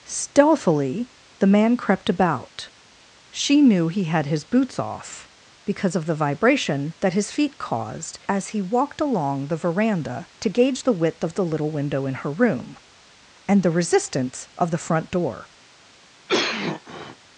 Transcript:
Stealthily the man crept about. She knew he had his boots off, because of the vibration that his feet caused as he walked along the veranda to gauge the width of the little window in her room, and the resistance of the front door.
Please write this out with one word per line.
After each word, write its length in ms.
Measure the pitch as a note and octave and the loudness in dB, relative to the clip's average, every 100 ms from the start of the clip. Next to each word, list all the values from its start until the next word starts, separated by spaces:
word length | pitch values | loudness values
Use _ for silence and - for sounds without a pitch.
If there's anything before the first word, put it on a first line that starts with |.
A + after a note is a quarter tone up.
Stealthily 1040 | - - - F#3 F#3+ - - D3 C#3 E3+ B3 _ - - | -10 -10 2 4 4 4 2 2 0 -4 -8 _ -20 0
the 80 | G3 | 4
man 300 | G#3 A3 B3 | 6 4 2
crept 320 | - F#3+ - | 0 0 0
about. 600 | F3+ F3+ C3 - - - - _ _ - _ _ | 2 2 0 -6 -16 -18 -20 _ _ -20 _ _
She 320 | - - C#4+ | -8 2 6
knew 260 | C#4 F#3 D#3+ | 8 6 2
he 180 | F#3+ | -2
had 200 | E3 E3 | 0 0
his 180 | C#3+ D#3 | 0 -4
boots 360 | - B3 C4 - | 0 0 0 -4
off, 500 | G#2+ G2+ - - - _ - _ | -6 -8 -12 -18 -20 _ -20 _
because 320 | - G3+ F#3+ | -8 -2 0
of 120 | E3 D#3 | 0 -2
the 80 | |
vibration 800 | D#3 D3 C#3 A3+ C#4+ - C#3+ C#3+ - | -2 -2 2 2 2 0 -2 -4 -2
that 120 | F#3+ | -2
his 180 | F3+ G3+ | 0 -2
feet 280 | - D4 - | -2 -4 -4
caused 580 | - A#2+ A2 C#3+ E3 - - | -6 -4 -4 -10 -14 -10 -4
as 220 | G3 - | -4 -4
he 120 | G#3+ | -6
walked 380 | F3+ A#3+ C#4 - | -2 0 0 -2
along 480 | D4+ G#3+ C#3 C#3 C#3+ | -2 0 -2 -4 -4
the 80 | |
veranda 720 | E3 F3+ E3+ A3 F#3+ B2 B2 - - | -2 -2 0 0 0 -4 -8 -12 -4
to 100 | G#3 | -2
gauge 340 | G#3 C4 B3+ | 2 2 2
the 100 | - | -2
width 300 | F#3+ E3 - | 2 0 0
of 120 | E3 | -6
the 100 | F#3 | -2
little 240 | F3 D#3 D3+ | -2 -2 -2
window 380 | D#3 C#3+ C#3 C3+ | -2 -2 -2 -4
in 80 | |
her 160 | C3 D3+ | -6 -6
room, 460 | D#3 A#3+ C#3 - - - _ _ _ _ - - | 0 2 2 -8 -18 -20 _ _ _ _ -12 2
and 160 | F#3+ | 4
the 80 | F3 | 4
resistance 760 | E3 E3+ F#4 - D3 B2+ - - - | 2 2 0 2 -4 -4 -8 -16 -4
of 140 | F3 | -2
the 80 | E3 | -2
front 320 | - D#3+ - | 0 -2 0
door. 380 | F3+ D#3 F#2+ - - _ _ - _ _ _ - - - A3+ G3+ D#3 - - - - _ | -2 -2 -6 -16 -20 _ _ -20 _ _ _ -4 -2 -2 -4 -6 -6 -12 -16 -18 -20 _